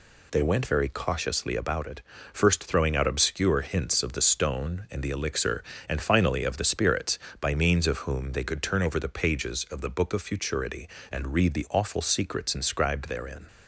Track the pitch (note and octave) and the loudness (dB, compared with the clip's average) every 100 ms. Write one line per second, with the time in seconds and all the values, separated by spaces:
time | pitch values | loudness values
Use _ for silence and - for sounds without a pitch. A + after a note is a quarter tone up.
0 | - - - D2+ D2 G#2 B2+ D2 C#2 - | -20 -20 0 2 4 2 2 2 0 -2
1 | - E2 C2+ - - A#1 C2 D#2+ - D2 | -2 -2 -2 -2 -2 -4 -2 -4 -4 -10
2 | - - - - G#2 - - F2+ D#2+ D2 | -16 -20 -16 4 4 4 2 2 4 4
3 | C#2 C#2 - - F#2+ C#2+ C#2+ F2+ A#1+ - | 2 2 0 2 2 2 0 -2 0 -2
4 | C2 - - - D#2+ B1+ D2 F2+ G#2 C#2 | -2 0 2 4 2 0 -2 -4 -6 -4
5 | C#2 C#2 D2+ - - A#1 - - - D#2 | -4 -2 -2 -2 -2 -2 -8 -14 -4 -4
6 | - A2 D#2+ C2 B1+ B1+ D2+ - G2 G#1 | 4 6 6 2 -2 0 -2 2 2 2
7 | - - - - D2 D2 E2+ F2 D#2+ C#2+ | -2 -6 -8 -4 -2 2 4 4 4 0
8 | - C2 C2+ C2 C2 D2 - F#2+ E2+ D#2 | -2 -4 -2 -4 -4 -4 0 0 2 0
9 | - - E2 D2+ A#1 B1+ - D#2 C2+ C2+ | -4 -2 0 0 -4 -6 -8 -6 -4 -2
10 | F2 G2+ - G2+ - C#2 B1+ C2+ - - | 0 -2 -4 -6 -2 -2 -4 -8 -14 -18
11 | - C2 C2 D#2 F2+ C#2+ - F#2+ A2 - | -10 -6 0 4 4 2 0 0 0 -4
12 | - - G2+ - - C2+ - - C#2+ C#2+ | -2 -2 -2 -4 -4 -4 -4 0 0 -2
13 | C#2 B1 C2 C#2 - - | -4 -8 -8 -12 -16 -20